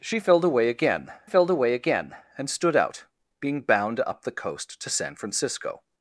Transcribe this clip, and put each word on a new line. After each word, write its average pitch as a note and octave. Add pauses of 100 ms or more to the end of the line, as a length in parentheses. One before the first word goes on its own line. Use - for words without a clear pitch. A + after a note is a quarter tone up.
She -
filled F3+
away A#2+
again G2+ (120)
filled F3+
away B2
again, G#2 (220)
and C3+
stood E3
out; - (340)
being C#3+
bound A2
up -
the -
coast -
to -
San -
Francisco. - (200)